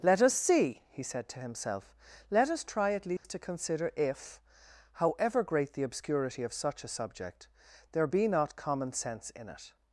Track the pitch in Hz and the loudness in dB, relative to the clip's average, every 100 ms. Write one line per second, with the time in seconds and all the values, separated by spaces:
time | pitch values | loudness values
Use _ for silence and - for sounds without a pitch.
0 | 180 190 254 - - 339 156 110 _ - | 6 6 6 4 4 6 4 0 _ -10
1 | 131 127 113 127 127 117 117 98 - _ | -6 -6 -8 -10 -10 -6 -4 -4 -6 _
2 | - - - 202 277 330 - 226 202 202 | -20 -20 0 2 2 0 -4 -2 0 0
3 | 180 180 - 180 - 175 - 160 165 - | -2 -6 -6 -10 -8 -8 -4 -2 -2 0
4 | 151 - - - _ - - - _ - | 0 0 -10 -18 _ -20 -20 -20 _ 0
5 | 165 - 226 247 196 156 143 - 135 - | 0 2 0 2 2 0 0 -2 -4 -4
6 | - 143 135 - 117 - 147 - 123 - | -2 0 0 -4 -6 -2 -4 -4 -10 -6
7 | 110 - 90 - - _ - - _ 160 | -6 -6 -12 -12 -20 _ -20 -20 _ -2
8 | 156 185 220 175 147 - - 139 131 - | 2 2 4 2 0 -2 -4 -2 -2 -4
9 | 123 110 - - 107 76 - _ _ | -6 -8 -12 -14 -14 -14 -18 _ _